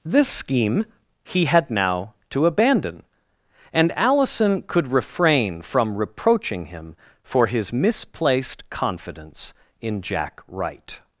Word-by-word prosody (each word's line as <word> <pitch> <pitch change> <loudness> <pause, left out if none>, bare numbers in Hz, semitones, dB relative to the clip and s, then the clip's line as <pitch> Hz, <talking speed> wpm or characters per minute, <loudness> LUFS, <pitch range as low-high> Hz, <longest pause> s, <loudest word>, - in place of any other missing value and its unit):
This 270 - +4
scheme 125 - 0 0.4
he 180 -2 +1
had 165 0 +4
now 95 -1 -1 0.2
to 140 +4 +2
abandon; 220 - +2 0.7
and 165 +1 +4
Allison 235 -7 +3
could 170 -8 -1
refrain 130 - +2
from 105 +5 0
reproaching 110 - 0
him 80 0 -14 0.3
for 125 -2 +3
his 110 -3 -2
misplaced 135 - -1
confidence 80 -1 -5 0.3
in 110 -3 -5
Jack - - -5
Wright. - - -8
130 Hz, 115 wpm, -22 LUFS, 105-175 Hz, 0.7 s, This